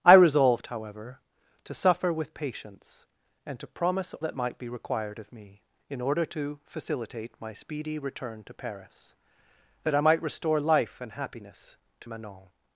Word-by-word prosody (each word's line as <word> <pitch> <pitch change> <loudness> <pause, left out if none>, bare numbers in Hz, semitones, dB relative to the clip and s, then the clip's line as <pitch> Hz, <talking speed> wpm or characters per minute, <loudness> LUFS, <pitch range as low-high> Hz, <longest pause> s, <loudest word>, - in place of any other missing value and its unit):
I 180 - +13
resolved, 150 -9 +9
however, 110 +2 -9 0.4
to - - -9
suffer 180 -1 +4
with 160 -2 -4
patience, 110 -9 -9 0.4
and - - -8
to - - -10
promise 180 +1 -1
that 160 -2 -4
might 125 -1 -3
be 125 - -8
required 110 -3 -4
of 105 -1 -13
me, 105 -3 -17 0.3
in 135 -3 -6
order 145 +6 +1
to 145 -2 -5
facilitate 120 -5 -6
my 110 -1 -8
speedy 155 +6 -6
return 125 -6 -7
to - - -15
Paris, - - -11 0.7
that 155 -2 +2
I 145 - +5
might 160 +2 +6
restore 155 0 +1
life 155 -6 +3
and - - -9
happiness - - -10 0.2
to 120 - -14
Manon. 105 -5 -12
135 Hz, 160 wpm, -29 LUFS, 110-155 Hz, 0.7 s, I